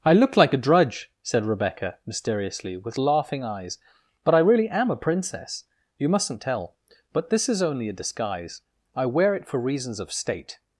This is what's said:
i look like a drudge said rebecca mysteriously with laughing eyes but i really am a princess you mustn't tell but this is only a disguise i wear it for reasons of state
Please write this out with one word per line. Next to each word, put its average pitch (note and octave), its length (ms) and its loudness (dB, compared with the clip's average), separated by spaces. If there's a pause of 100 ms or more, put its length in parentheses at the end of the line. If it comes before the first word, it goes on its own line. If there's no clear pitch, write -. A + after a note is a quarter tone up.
i D#3+ 100 6
look B3+ 220 6
like D#3 200 6
a C3+ 40 2
drudge C3+ 540 2 (120)
said A2 220 0
rebecca G2 520 -2 (100)
mysteriously G2 680 -6
with G#2 200 -10
laughing C#3+ 460 -2
eyes G2 360 -10 (440)
but D#3+ 100 4
i D#3+ 60 6
really A3 300 6
am G#3+ 220 0
a C#3 40 0
princess - 720 -4 (320)
you D3 140 -2
mustn't F3+ 320 -2
tell A2 320 -6 (400)
but E3 160 -4
this A3 180 0
is G#3 140 0
only C3+ 260 -2
a G2+ 60 -6
disguise F#2 680 -8 (340)
i C3 120 -2
wear F3 280 2
it F#3 120 -8
for C#3 120 -4
reasons B2+ 400 -4
of G2 140 -10
state - 460 -8 (220)